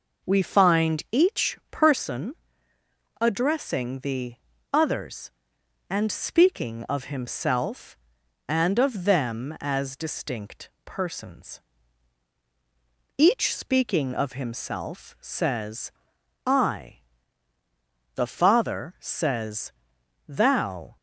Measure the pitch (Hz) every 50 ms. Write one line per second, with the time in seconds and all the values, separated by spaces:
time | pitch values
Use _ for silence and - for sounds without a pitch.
0 | _ _ _ _ _ - 196 196 185 - - 208 190 180 165 165 165 160 160 151
1 | - _ - 262 330 403 _ - - - - _ _ _ - - 311 311 285 -
2 | - - 127 120 151 233 320 _ _ _ _ _ _ _ _ _ _ _ _ _
3 | _ _ _ _ 226 233 202 - 247 285 320 302 - - - 135 123 123 131 131
4 | - 143 135 131 123 120 120 _ _ _ _ _ _ _ - 302 320 240 151 107
5 | 87 71 - - - - _ _ _ _ _ _ _ _ _ _ _ _ 190 208
6 | 220 214 - - - - _ - 349 370 _ - 143 117 113 117 117 - 143 143
7 | - - 143 131 123 117 - - - 156 127 123 131 185 254 - - - - _
8 | _ _ _ _ _ _ _ _ _ - 151 165 165 180 196 220 262 277 240 196
9 | 175 202 190 156 127 120 113 113 123 147 156 - - 147 139 135 139 131 135 _
10 | 165 160 - - - - 127 110 101 - - _ - _ _ _ _ - - -
11 | 185 170 - - - 95 85 - - - - - _ _ _ _ _ _ _ _
12 | _ _ _ _ _ _ _ _ _ _ _ _ _ _ _ _ _ _ _ _
13 | _ _ _ - 294 349 508 - - - - - - _ 262 262 247 - - 160
14 | 139 127 123 - 139 139 - 135 135 117 117 - - - 113 92 82 107 175 -
15 | - - - _ - - - - 180 143 123 113 107 107 110 - - - _ _
16 | _ _ _ _ _ _ _ _ _ 254 269 277 220 147 110 87 65 60 - _
17 | _ _ _ _ _ _ _ _ _ _ _ _ _ _ _ _ _ _ _ _
18 | _ _ _ - 123 - - - 175 190 226 240 196 131 98 92 117 170 - _
19 | - - - - 170 143 127 117 110 110 107 - - - _ _ _ _ _ _
20 | _ _ _ _ _ - 143 139 220 269 277 214 131 101 92 87 78 - - _